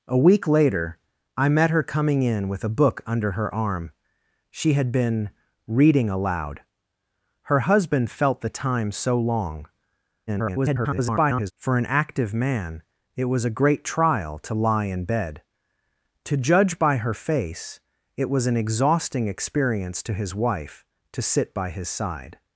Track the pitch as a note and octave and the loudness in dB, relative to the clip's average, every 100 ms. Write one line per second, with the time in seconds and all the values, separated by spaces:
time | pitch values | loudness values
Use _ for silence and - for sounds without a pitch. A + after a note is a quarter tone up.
0 | - B2+ D#3+ G3+ D#3 D3+ D3 F#2+ E2 - | 2 6 8 6 4 4 4 2 -4 -8
1 | _ _ _ - C#3 D3+ D#3+ E3 C#3+ D#3 | _ _ _ 0 2 4 4 2 0 0
2 | D3+ C#3+ B2 A2 G2 G2 A2 A2+ C#3+ - | 2 2 2 0 -2 -2 -4 2 2 2
3 | - A#2 G#2 F#2 G#2+ G#2+ G#2+ F2+ E2 _ | -4 -2 0 -2 -4 -2 -2 -2 -6 _
4 | _ _ _ _ _ - D#3+ C#3+ B2+ B2 | _ _ _ _ _ -2 0 2 2 0
5 | A#2+ A2+ G#2 _ _ _ - A#2 D3+ C#3 | 0 0 -4 _ _ _ -2 4 6 6
6 | A2+ F#2+ G2 F2 D2 C#2+ _ _ _ _ | 2 0 0 -2 -6 -10 _ _ _ _
7 | _ _ _ _ - C#3 B2 G#3 E3 C#3 | _ _ _ _ -2 0 4 2 2 0
8 | A#2 - C#3+ B2+ A2 - C3+ B2 G#2 G2 | -2 0 0 0 -6 -4 -2 -2 -2 -4
9 | B2+ B2 A#2 A#2 F2+ D#2 D2+ _ _ _ | -2 0 0 -2 -4 -8 -14 _ _ _
10 | _ _ - G2+ G#2 F#2+ C3+ B2+ A2+ - | _ _ -6 -4 -2 -2 0 0 -2 -2
11 | A#2+ G3+ D3+ B2 G2 _ - B2 A#2 C#3 | 0 2 2 0 -4 _ -2 0 0 -2
12 | D#3 - A2 A2+ C3 B2 E2+ D#2+ _ _ | -2 -4 -4 -2 -2 -2 -6 -10 _ _
13 | _ - B2 B2+ A#2 A2 C#3+ D3 - - | _ -6 -2 0 -2 2 2 2 -2 0
14 | D#3+ B2 D#2 D2+ - A2 A2 A2 G#2 F#2 | 2 2 -4 -10 -6 0 2 2 0 -4
15 | F2+ A#2 E2+ D2+ _ _ _ _ _ _ | -2 -2 -4 -8 _ _ _ _ _ _
16 | _ _ - C#3+ B2 F3+ G3+ E3+ D#3 C3 | _ _ -4 -2 2 4 2 2 0 0
17 | A#2 G#2 - D3+ E2+ E2 - - _ _ | -2 -4 -2 -2 -2 -8 -14 -18 _ _
18 | _ - B2 C3+ B2 A#2 A2 A2 C#3 E3 | _ -6 -2 0 0 0 0 0 2 2
19 | - C3 G#2+ F#2+ - D3 C3 G#2+ F2+ F2+ | -2 -4 -4 -4 -4 0 0 0 -4 -8
20 | - G2 G2 G2 A#2+ F#2 D2 - _ _ | -6 -4 -4 -2 -2 -2 -8 -16 _ _
21 | _ - - D3 - G2+ F#2 E2+ F2 - | _ -8 -2 -2 -2 -4 -6 -6 -8 -6
22 | G2+ D#2 C2 - _ | -6 -6 -12 -20 _